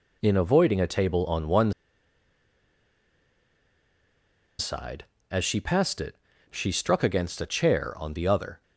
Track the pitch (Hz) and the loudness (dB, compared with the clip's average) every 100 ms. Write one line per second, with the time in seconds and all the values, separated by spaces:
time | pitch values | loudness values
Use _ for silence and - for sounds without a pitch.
0 | _ _ 107 98 87 143 170 95 87 - | _ _ 2 2 4 4 4 2 0 0
1 | 92 87 87 82 78 95 110 - _ _ | 0 0 0 -2 2 2 2 -2 _ _
2 | _ _ _ _ _ _ _ _ _ _ | _ _ _ _ _ _ _ _ _ _
3 | _ _ _ _ _ _ _ _ _ _ | _ _ _ _ _ _ _ _ _ _
4 | _ _ _ _ _ - - - 62 71 | _ _ _ _ _ -12 -8 -8 -10 -12
5 | - _ _ 95 - 107 - 180 185 - | -16 _ _ -4 -2 -4 0 -2 -2 -4
6 | 78 _ _ _ _ - 101 - - 180 | -10 _ _ _ _ -6 -4 -4 0 2
7 | 113 92 87 - 82 - 165 87 - - | 2 0 -2 -6 -6 0 2 2 -2 -8
8 | 76 78 87 101 - - _ | -8 -2 0 0 -2 -14 _